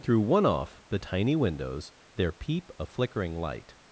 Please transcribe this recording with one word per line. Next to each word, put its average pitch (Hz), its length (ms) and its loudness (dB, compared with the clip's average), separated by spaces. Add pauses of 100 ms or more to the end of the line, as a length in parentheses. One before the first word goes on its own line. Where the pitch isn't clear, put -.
Through 113 200 4
one 165 260 4
off 73 420 -2
the 104 80 0
tiny 104 400 0
windows 73 580 -2 (220)
there 87 160 0
peep - 480 -6
a - 80 -6
flickering 90 540 -4
light. 71 340 -8 (180)